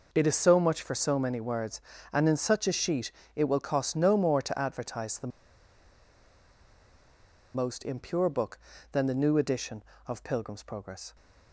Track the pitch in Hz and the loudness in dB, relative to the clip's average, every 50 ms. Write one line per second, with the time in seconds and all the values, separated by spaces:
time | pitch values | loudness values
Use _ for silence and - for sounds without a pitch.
0 | _ _ _ 160 147 156 - - - 180 175 180 175 165 156 - - - 135 - | _ _ _ 2 2 2 0 4 6 6 6 8 6 2 2 0 -4 -6 -4 -2
1 | - 156 143 139 131 127 127 117 110 120 120 113 113 107 - - _ - - - | 0 0 0 0 0 0 -2 -4 -4 -2 -2 -2 -2 -4 -8 -12 _ -18 -20 -20
2 | - - - 143 151 160 156 147 - - 214 208 - 196 175 - - - 160 127 | -18 -2 0 4 4 4 4 2 2 0 0 2 2 -2 0 0 0 0 -2 -2
3 | 113 - _ - - _ _ 147 151 135 139 139 - - 160 143 131 - - 156 | -4 -8 _ -16 -20 _ _ -2 2 2 2 0 0 0 -2 -2 -2 -2 -2 2
4 | 165 190 214 208 185 165 147 139 - - - - 139 131 - - 117 - - 117 | 4 4 4 4 4 2 2 2 0 -2 -4 -2 -2 -4 -4 -6 -10 -8 -8 -8
5 | 110 110 - - - 123 - _ _ - - - - - _ _ _ - - _ | -8 -8 -8 -8 -8 -10 -10 _ _ -20 -20 -20 -20 -20 _ _ _ -20 -20 _
6 | - _ _ _ - _ _ - - _ _ _ - - - - - _ - - | -20 _ _ _ -20 _ _ -20 -20 _ _ _ -20 -20 -20 -20 -20 _ -20 -20
7 | _ - _ _ - _ - - _ _ - 131 127 127 - - - - 131 123 | _ -20 _ _ -20 _ -20 -20 _ _ -4 -4 -4 -4 -6 -8 -8 -8 -8 -8
8 | - - - 175 185 175 139 127 113 - - - - - - - - - - 143 | -8 -4 -2 0 0 0 0 0 -2 -2 -6 -20 -20 -20 -20 -20 -20 -4 -2 0
9 | 135 135 127 131 143 151 151 151 135 139 131 120 - - 117 104 - - - - | 0 2 0 2 2 4 4 2 2 2 -2 -4 -4 -10 -12 -14 -14 -20 -20 -18
10 | - - 123 - - - 143 117 107 - 107 101 - - 110 104 98 - 95 - | -10 -10 -10 -10 -6 -4 -4 -4 -4 -8 -12 -14 -12 -12 -12 -12 -12 -12 -14 -14
11 | - - - - _ _ _ - - _ | -16 -18 -20 -20 _ _ _ -20 -20 _